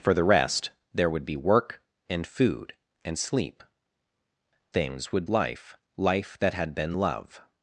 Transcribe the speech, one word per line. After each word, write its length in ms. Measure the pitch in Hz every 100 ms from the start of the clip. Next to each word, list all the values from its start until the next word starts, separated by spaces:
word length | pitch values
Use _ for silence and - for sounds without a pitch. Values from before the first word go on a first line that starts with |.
For 140 | -
the 80 | 87
rest 480 | 87 95 65 - - _ _
there 160 | - 85
would 140 | 80
be 120 | 73 73
work, 420 | 78 113 - - _ _ -
and 160 | 87
food, 480 | 90 - 123 62 - - _ _
and 140 | - 80
sleep. 440 | - 135 71 _ - _ _ _ _ _ _ _ _ _ _
Things 420 | 90 69 67 -
would 180 | 101 85
life 480 | 107 67 - - - _ -
life 400 | 92 95 98 -
that 140 | 95
had 200 | 90 80
been 220 | 73 78
love. 460 | 87 95 58 50 - _ _